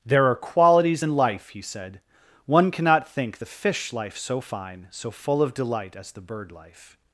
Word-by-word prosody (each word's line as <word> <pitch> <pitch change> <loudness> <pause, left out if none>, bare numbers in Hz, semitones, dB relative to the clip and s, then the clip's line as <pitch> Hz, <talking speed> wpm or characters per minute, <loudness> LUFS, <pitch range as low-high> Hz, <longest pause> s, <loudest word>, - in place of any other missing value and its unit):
"There 135 -1 +4
are 125 -2 +3
qualities 170 +1 +4
in 155 -2 -2
life," 120 -8 0
he 100 - -16
said. 95 -1 -12 0.5
"One 175 +6 +4
cannot 160 -2 +2
think 125 -9 -7
the - - -12
fish - - -4
life - - -8
so 130 +1 -6
fine, 95 -6 -12
so 115 +3 -10
full 145 +5 -3
of 140 -5 0
delight 115 -7 -6
as 95 0 -15
the 105 - -19
bird 105 -1 -13
life!" 85 0 -23
125 Hz, 195 wpm, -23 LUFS, 95-150 Hz, 0.5 s, There